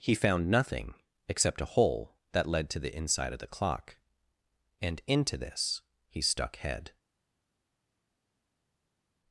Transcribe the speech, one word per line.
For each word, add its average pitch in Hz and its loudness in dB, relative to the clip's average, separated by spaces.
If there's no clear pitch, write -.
He 117 4
found 90 2
nothing 101 0
except - 2
a - -4
hole 76 2
that 87 2
led 80 0
to - -4
the 69 -4
inside 71 -2
of 65 -10
the - -10
clock, - -4
and 85 -2
into 139 2
this - -6
he - -6
stuck - 0
head. 67 -6